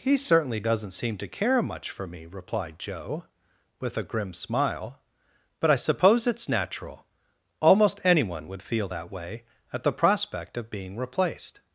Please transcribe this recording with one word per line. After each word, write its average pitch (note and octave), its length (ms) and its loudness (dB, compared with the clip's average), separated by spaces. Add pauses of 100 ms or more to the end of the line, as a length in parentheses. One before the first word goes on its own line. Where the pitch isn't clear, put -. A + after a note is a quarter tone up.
"He C4+ 140 4
certainly C#3+ 420 2
doesn't G#2+ 380 0
seem A2+ 220 -2
to G2+ 80 -6
care B3 340 0
much G2 300 -6
for G2 160 -6
me," E2+ 180 -10
replied F2 540 -6
Joe, G2 460 -6 (540)
with B2 200 -4
a G#2+ 40 -4
grim G2+ 300 -4
smile. A#2 680 -4 (600)
"But D#3+ 100 2
I D3 60 6
suppose G3+ 500 4
it's - 240 -2
natural. F2+ 560 -4 (560)
Almost G3+ 420 6
anyone F#2+ 460 2
would F#2 140 -8
feel G#2+ 280 -2
that E2+ 220 -6
way F#2 340 -8 (280)
at B2+ 120 -6
the C#3+ 100 2
prospect E3 640 0
of A2 100 -8
being G2 300 -6
replaced." B2+ 640 -4 (140)